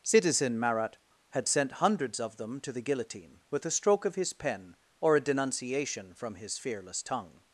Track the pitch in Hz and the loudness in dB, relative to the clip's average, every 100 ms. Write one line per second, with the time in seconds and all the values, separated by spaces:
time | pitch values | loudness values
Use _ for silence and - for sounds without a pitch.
0 | - 220 180 131 131 113 120 113 110 - | 6 6 6 2 2 0 0 0 -2 -6
1 | _ _ _ 139 113 147 139 - 185 202 | _ _ _ -4 2 2 0 2 2 2
2 | 131 107 113 - 110 135 139 123 113 135 | -2 -4 -8 -6 -10 -8 -8 -6 -2 -2
3 | 110 104 80 71 _ 143 165 - 208 202 | -2 -10 -16 -20 _ -4 -2 2 4 4
4 | 202 190 180 - 147 98 90 - _ _ | 2 -2 -4 -4 -4 -4 -10 -20 _ _
5 | 160 151 135 135 135 127 123 135 139 113 | 4 4 4 0 0 -4 -4 -4 -4 -8
6 | 95 87 117 92 104 - 135 104 92 - | -12 -10 -10 -10 -10 -6 -6 -6 -6 -10
7 | - 127 90 62 _ | -4 -6 -6 -18 _